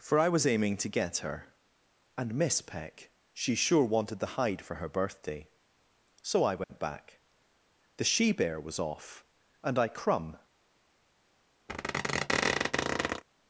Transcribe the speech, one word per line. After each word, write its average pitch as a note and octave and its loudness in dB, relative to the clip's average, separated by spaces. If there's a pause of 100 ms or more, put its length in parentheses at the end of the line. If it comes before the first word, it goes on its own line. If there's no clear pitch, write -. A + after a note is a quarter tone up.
For - 2
I D#3+ 4
was D#3+ 4
aiming G#2+ 4
to G#2+ -4
get G2+ 0
her. D2+ -6 (640)
And A#2 -4
Miss C#3+ 0
Peck, - -12 (220)
she - -2
sure D3 4
wanted G#2+ 0
the F#2+ -4
hide A2 0
for - -8
her E2 -6
birthday. D#2 -4 (760)
So F#3 2
I G2+ 2
went F#2 -8
back. - -8 (760)
The A2 0
she A3+ 4
bear D#2+ 0
was D#2 -6
off, - -6 (360)
and C3 0
I A2+ 4
crumb E2+ -2 (3000)